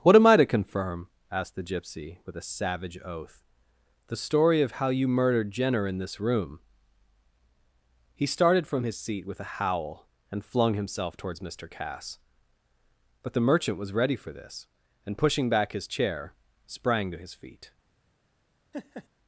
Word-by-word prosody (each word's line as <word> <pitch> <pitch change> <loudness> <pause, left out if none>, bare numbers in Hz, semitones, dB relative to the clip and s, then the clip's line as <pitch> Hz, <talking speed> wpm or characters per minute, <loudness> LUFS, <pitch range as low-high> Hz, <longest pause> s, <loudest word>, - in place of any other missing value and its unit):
"What 180 +5 +10
am 220 +1 +12
I 225 0 +12
to - - +7
confirm?" 95 -5 -3 0.2
asked - - -5
the 95 - -5
gypsy, 85 -2 -8
with - - -13
a - - -8
savage 90 0 -5
oath. 85 -4 -12 0.6
"The - - -6
story 155 +1 +4
of 130 -6 +1
how 135 -1 -2
you 130 0 +1
murdered 125 -4 +2
Jenner 115 -3 0
in 95 - -4
this 95 +2 -8
room!" 105 - -1 1.5
He 145 - -1
started 170 +4 +4
from 135 -4 -3
his 110 -3 -4
seat 100 -4 -7
with 100 - -9
a - - -10
howl, - - -3 0.2
and 100 0 -7
flung 115 0 +2
himself 95 -4 -5
towards 90 -2 -8
Mister 85 -3 -11
Cass. - - -10 1.0
But - - -8
the 120 -1 +2
merchant 155 +4 +3
was 100 -1 -8
ready 125 +6 +1
for 115 - -12
this, - - -14 0.4
and 105 0 -7
pushing 145 -3 +2
back 105 -2 +2
his - - -6
chair - - -3 0.3
sprang 110 -6 -1
to 85 - -10
his 90 0 -14
feet. - - -19
105 Hz, 160 wpm, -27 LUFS, 95-130 Hz, 1.5 s, am